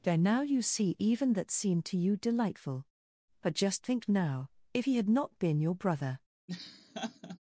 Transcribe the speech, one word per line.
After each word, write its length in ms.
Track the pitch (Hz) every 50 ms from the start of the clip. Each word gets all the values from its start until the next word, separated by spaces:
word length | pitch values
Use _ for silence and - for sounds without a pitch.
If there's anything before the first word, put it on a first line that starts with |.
| -
There 140 | 180 170
now 240 | 160 175 196 226 254
you 220 | 285 285 277 254 214
see 320 | - - - 214 180 -
even 360 | - 196 214 240 226 285 262 226
that 180 | 185 165 -
seemed 340 | - - - 202 175 170 165
to 120 | - -
you 200 | 180 175 190 208
delightful. 720 | 196 - 233 233 233 233 185 - - - 143 131 135 143 _ _ _ _ _ _ _ _ _ _ _ -
But 100 | 175 156
just 320 | - 196 196 190 - -
think 240 | - 254 233 - -
now 400 | 202 196 180 147 135 131 135 - _ - - _ -
if 140 | 247 240
he 140 | 269 262
had 120 | 233 208 202
not 300 | 220 269 294 - _ _
been 200 | - 165 147 151
your 140 | 156 165 185
brother! 460 | 180 - 190 160 143 143 131 131 - _ _ _ _ _ - 180 - - - - - - _ - 220 202 226 - - - 180 185 - _ _ _